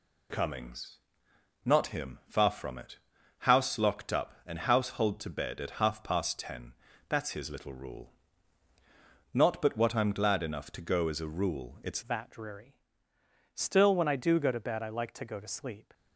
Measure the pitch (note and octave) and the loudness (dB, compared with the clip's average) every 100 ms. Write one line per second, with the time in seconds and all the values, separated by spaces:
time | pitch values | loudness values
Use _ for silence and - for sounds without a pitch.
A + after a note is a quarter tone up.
0 | _ _ _ - E2+ C2+ A#1+ A#1+ - - | _ _ _ -2 -2 -2 -10 -14 -16 -18
1 | _ _ _ _ _ _ A#2+ D3 - F2+ | _ _ _ _ _ _ 2 2 2 -6
2 | C2+ B1 _ - G#2 - C#2 B1 - - | -6 -12 _ 2 2 2 -8 -8 -14 -20
3 | _ _ _ _ - C3 B2+ - G#2+ - | _ _ _ _ 4 4 4 2 2 2
4 | - D2+ - - - E2+ G#2 B2+ B2 - | -4 -4 -4 -14 -10 -6 2 2 2 0
5 | A2 G2 - D#2 C2 B1+ C#2+ - A2 - | 0 0 -8 -4 -4 -4 -8 0 0 0
6 | - F2 E2 - - B1+ A#1+ - _ - | -2 -2 0 -6 -8 -10 -14 -20 _ -20
7 | _ D3 - D#2 C#2+ C#2+ C#2 C2 C2 A#1 | _ -4 -2 -8 -6 -8 -10 -10 -10 -10
8 | A#1 _ _ _ _ _ _ _ _ - | -14 _ _ _ _ _ _ _ _ -20
9 | - - _ B2 E3 - D3 - A2+ A2+ | -20 -20 _ 4 4 4 0 2 2 4
10 | G#2 G2 G#2 F#2+ E2 D2 - - E2+ F2+ | 2 2 2 2 0 -4 -8 -12 0 2
11 | E2 D#2 D#2 E2 G2 D2 B1 C#2+ - - | 2 0 -4 0 0 0 -8 -8 -8 -8
12 | - A#2 A#2 - G#2+ G2+ B2+ _ _ _ | -4 -4 -4 -12 -12 -12 -18 _ _ _
13 | _ _ _ _ _ - - G3 G3+ F#3 | _ _ _ _ _ -8 2 6 6 6
14 | D3+ C#3 E3 E3 C#3 A#2+ A#2+ A2 A2 A2+ | 2 2 4 4 4 0 -2 -4 -4 -4
15 | A#2 - A#2+ G#2+ G2+ - C3+ G#2 _ - | -4 -6 -6 -6 -8 -8 -8 -10 _ -20
16 | _ | _